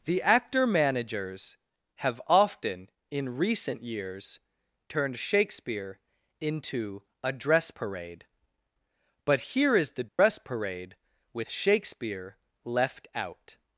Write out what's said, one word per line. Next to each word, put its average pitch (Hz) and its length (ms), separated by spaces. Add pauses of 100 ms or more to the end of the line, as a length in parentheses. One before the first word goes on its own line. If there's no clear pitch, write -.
The 180 180
actor 254 420
managers 120 920 (400)
have 120 300
often 117 640 (220)
in 135 260
recent 180 460
years 98 560 (500)
turned 139 300
Shakespeare 104 800 (400)
into 127 640 (200)
a 131 80
dress 143 380
parade, 87 580 (1000)
but 139 140
here 269 360
is 160 160
the 127 120
dress 196 360
parade 95 560 (380)
with 117 160
Shakespeare 104 880 (260)
left 123 500
out. - 440 (200)